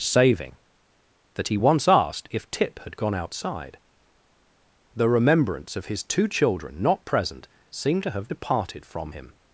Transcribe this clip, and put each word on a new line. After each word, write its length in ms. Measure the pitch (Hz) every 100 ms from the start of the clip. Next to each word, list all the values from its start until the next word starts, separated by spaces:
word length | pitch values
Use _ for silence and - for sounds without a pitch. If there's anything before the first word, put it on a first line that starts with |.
Saving 540 | - 123 131 92 65 - _ _ _ _ _ _ _
that 140 | - -
he 80 | 104
once 300 | 123 156 180
asked 420 | 170 80 - -
'if 180 | 110 -
Tip 300 | - 202 -
had 160 | - -
gone 180 | 107
outside?' 640 | 95 85 - 190 101 67 - _ _ _ _ _ _ _ _ _ _ _ 113
the 140 | 117
remembrance 680 | 120 123 165 113 73 - 101
of 100 | -
his 160 | 104
two 220 | - - 214
children 560 | - 139 90 69 73
not 220 | 123 196
present 460 | - 123 90 - - _ _
seemed 340 | - 147 180
to 80 | 175
have 180 | 101 95
departed 580 | - - 127 90 80
from 280 | - 85 78
him. 240 | 73 64 _ _